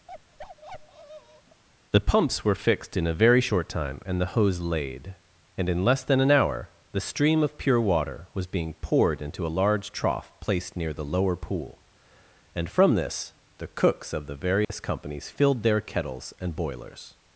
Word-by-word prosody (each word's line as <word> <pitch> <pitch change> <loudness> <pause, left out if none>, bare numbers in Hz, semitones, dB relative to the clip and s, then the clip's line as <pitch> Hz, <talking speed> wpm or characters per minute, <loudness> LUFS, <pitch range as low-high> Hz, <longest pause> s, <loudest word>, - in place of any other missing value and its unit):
The - - +6
pumps - - +2
were - - +4
fixed - - -1
in 85 - 0
a 80 - 0
very 120 +7 +7
short 100 -9 0
time 70 -2 -5
and 90 -1 -2
the 90 +1 -3
hose 100 -6 +3
laid, 85 +1 -5 0.4
and 90 -1 0
in 90 +1 -1
less 130 +4 +3
than 135 0 +3
an 135 +2 +4
hour 140 -4 +3 0.2
the - - -2
stream 155 +2 +2
of 150 0 0
pure 125 -4 +3
water 85 -4 -1
was 95 -2 -3
being 85 -4 -5
poured - - +1
into 75 +4 -6
a 80 +1 -4
large 105 +1 +1
trough - - -3
placed 90 -3 -3
near 80 -3 -3
the 75 -1 -8
lower 90 0 +1
pool, 85 -3 -7 0.7
and 85 -1 -4
from - - +5
this - - -4 0.2
the - - -9
cooks - - 0
of 75 -2 -5
the 70 -1 -9
various 95 +7 -1
companies 75 -1 -7
filled 140 -5 +2
their 110 -2 +3
kettles 65 -9 -6
and 90 -3 -5
boilers. 70 -8 -8
90 Hz, 175 wpm, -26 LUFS, 80-110 Hz, 0.7 s, very